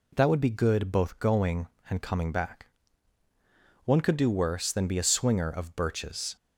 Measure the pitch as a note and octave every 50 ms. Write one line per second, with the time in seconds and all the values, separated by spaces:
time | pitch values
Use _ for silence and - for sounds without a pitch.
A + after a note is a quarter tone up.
0 | _ _ - - C3+ D3 D#3+ D3 C3+ B2+ A2 - A#2 A2+ A2 G#2+ G2+ F#2 F#2 G2
1 | F2+ - - - - A2 A2 G#2+ G2 F2+ E2+ F2 E2 - _ _ _ - G2 F2+
2 | - - G2 F2+ E2+ E2 D#2 F#2 E2+ - - _ - _ _ _ _ _ _ _
3 | _ _ _ _ _ _ _ _ _ _ _ _ _ _ _ _ _ - C3 D#3+
4 | - - E3 C#3+ C#3 B2 G2+ F#2 F2+ E2 E2+ F#2 - - - G#2 F#2+ F2+ F#2 F2+
5 | E2+ - - - - B2+ A2+ F#2+ E2+ D#2+ D#2 F2+ E2+ E2 - - F2 D#2+ - -
6 | - D2+ - - - - - _ _ _ _